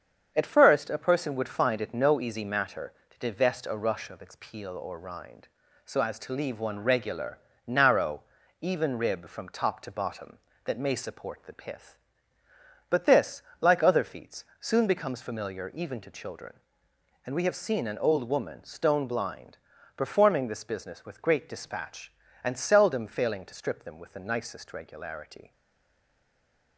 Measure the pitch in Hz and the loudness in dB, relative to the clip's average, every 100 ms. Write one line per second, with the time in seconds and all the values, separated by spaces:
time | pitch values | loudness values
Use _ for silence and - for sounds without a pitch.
0 | _ _ _ 151 - 294 254 147 - 151 | _ _ _ -4 2 8 8 8 0 -2
1 | - 175 160 131 127 - 135 110 107 120 | 2 2 0 -4 -4 0 0 0 -4 2
2 | 139 147 120 110 101 101 98 - 71 _ | 4 4 0 -6 -2 -2 -2 -8 -12 _
3 | _ _ 120 101 127 120 - 107 110 107 | _ _ -8 2 0 0 -8 -2 -2 -2
4 | - 90 92 - - 110 98 90 90 85 | -8 -14 -18 -18 -14 -10 -8 -8 -10 -10
5 | 90 87 67 57 - _ _ _ - 139 | -10 -12 -14 -18 -20 _ _ _ -6 -2
6 | 113 107 - 131 143 107 110 101 110 127 | -2 -4 -8 -4 -4 -4 -6 -2 2 2
7 | 107 85 60 - _ _ - 131 135 107 | 0 -6 -8 -10 _ _ -2 4 6 6
8 | 80 73 _ _ _ _ 175 180 151 123 | 2 -4 _ _ _ _ -6 -2 -2 0
9 | 117 90 87 - 92 - 120 - - 101 | 0 -2 -8 -12 -12 -2 -2 -2 -10 -4
10 | 95 - - - _ _ - 110 139 127 | -4 -6 -18 -20 _ _ -8 -4 -2 -4
11 | - - 95 - - - - - - _ | -6 -10 -12 -10 -16 -14 -14 -14 -18 _
12 | _ _ _ _ _ _ - _ _ 175 | _ _ _ _ _ _ -20 _ _ 2
13 | - 214 - - - - 170 175 165 156 | 8 6 6 -10 -18 2 4 6 6 4
14 | 110 - - - - _ - 226 220 170 | 0 -10 -16 -18 -20 _ 0 2 2 0
15 | 156 120 - 113 101 95 92 156 165 123 | -2 -6 -6 -6 -6 -6 -8 -6 -6 -6
16 | 95 - 101 82 - - _ _ _ _ | -10 -12 -12 -10 -14 -18 _ _ _ _
17 | _ _ - 147 180 - - 214 117 104 | _ _ -6 -2 -2 -2 -2 -2 0 0
18 | 139 156 117 139 90 64 - - 160 147 | 2 2 0 -2 -2 -12 -16 0 2 2
19 | 131 120 98 65 62 _ _ _ - - | 0 -2 -4 -6 -16 _ _ _ -20 -6
20 | 135 - 208 160 123 107 - 104 95 85 | -2 4 6 4 -2 -6 -6 -8 -8 -14
21 | - - 160 147 - 110 - 101 78 - | -16 -4 2 2 0 -12 -8 -8 -8 -14
22 | - _ _ _ 123 127 - 208 202 131 | -20 _ _ _ -6 -4 4 6 6 4
23 | 107 - 120 101 90 - - - - 78 | -4 -2 -2 -2 -10 -8 -6 -6 -10 -14
24 | 85 95 95 117 - - - 87 82 78 | -16 -12 -6 -6 -6 -14 -14 -14 -14 -14
25 | 82 80 78 - - _ _ _ _ _ | -12 -12 -14 -20 -20 _ _ _ _ _
26 | _ _ _ _ _ _ _ | _ _ _ _ _ _ _